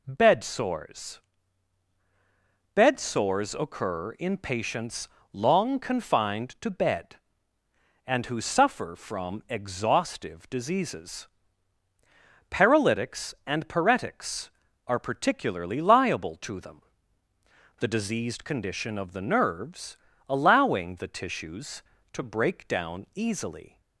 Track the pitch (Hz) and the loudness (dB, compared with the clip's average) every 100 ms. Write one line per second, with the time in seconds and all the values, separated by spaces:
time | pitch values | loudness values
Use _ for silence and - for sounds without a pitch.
0 | - 131 226 151 - - 104 80 73 - | -12 6 6 6 0 -4 -2 -2 -6 -16
1 | - - _ _ _ _ _ _ _ _ | -16 -16 _ _ _ _ _ _ _ _
2 | _ _ _ _ _ _ _ - 254 269 | _ _ _ _ _ _ _ 6 6 4
3 | - - 98 95 104 - 151 - 101 82 | -2 0 2 0 -2 -4 -6 -4 -4 -2
4 | 92 - 180 196 - 123 104 120 113 - | -6 -6 -4 -4 -4 -4 -4 -6 -8 -8
5 | - _ _ 95 113 170 233 269 - 254 | -12 _ _ 2 4 4 4 -4 -2 -4
6 | - 123 107 104 123 - 233 180 170 87 | 2 2 2 -2 -8 -8 -8 -2 0 0
7 | - - _ _ _ _ _ _ _ _ | -6 -20 _ _ _ _ _ _ _ _
8 | - 127 117 117 - - 277 - 85 85 | -4 -2 -2 -6 0 4 4 2 -10 -10
9 | - 104 90 104 _ 117 98 92 110 156 | -8 -6 -6 -8 _ -8 -8 -2 4 4
10 | 165 - 82 80 - 127 123 190 165 82 | 2 -10 -14 -14 -8 -6 -4 -4 -4 -8
11 | 85 - - _ _ _ _ _ _ _ | -14 -16 -18 _ _ _ _ _ _ _
12 | _ _ _ _ _ - 202 302 208 107 | _ _ _ _ _ 4 6 8 6 2
13 | 120 - - - - 151 - 175 175 254 | -2 -8 -12 -12 -4 -4 -2 0 2 2
14 | - _ - - - _ _ _ - 123 | -2 _ -10 -10 -10 _ _ _ -4 -4
15 | - 120 - - 123 87 87 123 175 240 | -2 -2 -2 0 -4 -4 -4 -2 6 6
16 | 254 123 90 80 - 95 82 73 _ _ | 6 0 -4 -8 -10 -10 -10 -20 _ _
17 | _ _ _ _ _ _ _ _ 117 113 | _ _ _ _ _ _ _ _ 0 0
18 | 101 113 120 - - 143 95 87 117 104 | 0 -4 -4 -8 -6 -4 -4 -6 -6 -6
19 | 92 92 104 226 156 85 123 - - - | -6 -6 0 2 0 -2 -10 -12 -16 -16
20 | _ _ - 139 160 240 269 113 87 92 | _ _ -4 2 6 6 4 0 -2 -8
21 | - - 92 - 82 90 147 - _ _ | -10 -8 -8 -8 -8 -10 -10 -14 _ _
22 | _ - 139 107 135 - - 101 85 90 | _ -10 -6 0 0 -2 -4 -2 -2 -8
23 | - 185 226 202 98 80 82 _ _ _ | -10 -6 -4 -4 -6 -10 -18 _ _ _